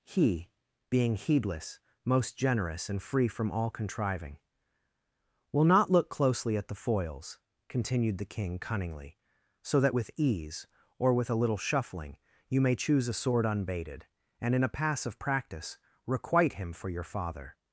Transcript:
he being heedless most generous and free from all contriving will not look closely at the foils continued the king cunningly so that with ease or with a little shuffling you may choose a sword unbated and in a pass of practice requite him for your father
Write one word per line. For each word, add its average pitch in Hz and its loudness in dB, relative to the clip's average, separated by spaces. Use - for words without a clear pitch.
he 104 2
being 120 2
heedless 104 0
most 127 2
generous 104 -2
and 101 -2
free 131 2
from 110 -2
all 110 0
contriving 95 -4
will 143 4
not 185 6
look 175 4
closely 123 0
at 101 -4
the 104 -6
foils 87 -4
continued 117 0
the 101 -6
king 90 -4
cunningly 82 -6
so - 2
that 131 2
with 120 -2
ease 90 -2
or 127 4
with 120 0
a 117 0
little 113 2
shuffling 87 -4
you 131 2
may 127 4
choose 135 2
a 113 -2
sword 120 0
unbated 92 -4
and 120 0
in 127 2
a 127 0
pass 151 -4
of 110 -6
practice - -4
requite 165 2
him 87 -6
for - -8
your 87 -4
father 85 -8